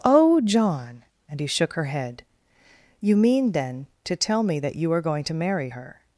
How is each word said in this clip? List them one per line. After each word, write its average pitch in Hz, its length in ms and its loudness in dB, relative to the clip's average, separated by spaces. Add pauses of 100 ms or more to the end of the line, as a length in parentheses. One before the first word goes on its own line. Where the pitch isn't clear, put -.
"Oh, 320 380 6
John!" 165 640 -2 (260)
and 147 100 -8
he 147 80 -4
shook - 260 -2
her 160 120 -4
head. 131 380 -8 (760)
"You 208 160 2
mean, 247 360 4
then, 135 360 -4 (160)
to 180 120 -4
tell 220 280 -2
me 165 160 0
that 139 160 -4
you 160 180 -2
are 170 80 0
going 151 240 -4
to - 80 -6
marry 165 360 -4
her?" 123 340 -16 (160)